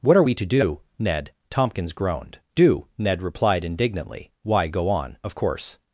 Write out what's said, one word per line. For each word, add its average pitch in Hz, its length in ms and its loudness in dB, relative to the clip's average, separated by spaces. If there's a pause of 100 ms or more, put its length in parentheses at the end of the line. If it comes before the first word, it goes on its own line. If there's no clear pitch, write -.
"What 160 140 6
are 185 60 6
we 135 120 4
to 98 140 -2
do, 98 320 2 (200)
Ned?" 78 320 -2 (180)
Tompkins 110 460 -4
groaned. 85 420 -6 (180)
"Do!" 156 320 4 (120)
Ned 95 240 0
replied 90 420 0
indignantly. 85 680 -6 (120)
"Why, 104 240 0
go 87 240 -2
on, 71 340 -4
of - 120 -10
course. - 440 -6 (140)